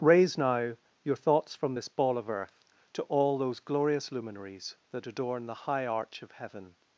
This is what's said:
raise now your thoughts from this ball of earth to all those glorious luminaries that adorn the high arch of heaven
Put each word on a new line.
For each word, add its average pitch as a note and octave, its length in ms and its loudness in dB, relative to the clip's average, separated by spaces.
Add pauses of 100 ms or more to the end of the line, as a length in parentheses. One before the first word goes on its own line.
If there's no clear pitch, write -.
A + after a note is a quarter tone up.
raise E3+ 340 8
now B2 360 0 (320)
your C#3 120 0
thoughts - 380 2
from C3 220 -4
this B2 160 -6
ball C3 280 0
of A2 120 -6
earth G2 340 -8 (300)
to - 160 -4
all C#3 280 2
those C3 220 -2
glorious D3 540 -2
luminaries G2+ 640 -10 (160)
that A#2+ 120 -8
adorn B2 400 -6
the A#2 80 -10
high C3+ 320 -4
arch A2+ 360 -4
of A2+ 100 -18
heaven G2 440 -14 (220)